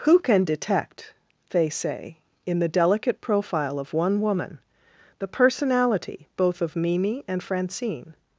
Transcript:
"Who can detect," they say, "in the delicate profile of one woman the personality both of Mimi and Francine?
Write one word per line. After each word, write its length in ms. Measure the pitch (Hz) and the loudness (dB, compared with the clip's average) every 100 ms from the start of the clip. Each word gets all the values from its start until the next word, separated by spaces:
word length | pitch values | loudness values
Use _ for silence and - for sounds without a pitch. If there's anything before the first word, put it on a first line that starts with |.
"Who 120 | - 359 | 6 4
can 240 | 311 196 | 6 2
detect," 680 | 180 151 - 185 - - - _ _ _ _ | 2 -2 0 -2 -2 -18 -20 _ _ _ _
they 180 | 180 160 | 0 0
say, 480 | - 156 127 104 165 _ _ | -2 -6 -6 -10 -16 _ _
"in 120 | - 175 | -4 -2
the 80 | 170 | 0
delicate 540 | 180 170 214 254 - | 2 2 2 0 -4
profile 560 | - 202 202 165 143 143 | -2 -2 0 -4 -2 -4
of 160 | 139 | -4
one 260 | 160 180 202 | -2 0 0
woman 400 | 214 190 127 - _ _ _ _ - _ | 0 -2 -4 -12 _ _ _ _ -20 _
the 80 | 196 | -8
personality 1000 | - 254 - 269 247 247 208 - - - - | 2 2 4 0 2 2 0 -4 -14 -12 0
both 220 | 180 175 | 0 0
of 140 | 165 | -4
Mimi 480 | 170 170 175 196 247 233 | -2 0 0 0 -4 -4
and 140 | 180 | -6
Francine? 720 | - 185 185 - 240 139 135 - _ | -4 -4 -4 -4 -6 -6 -10 -20 _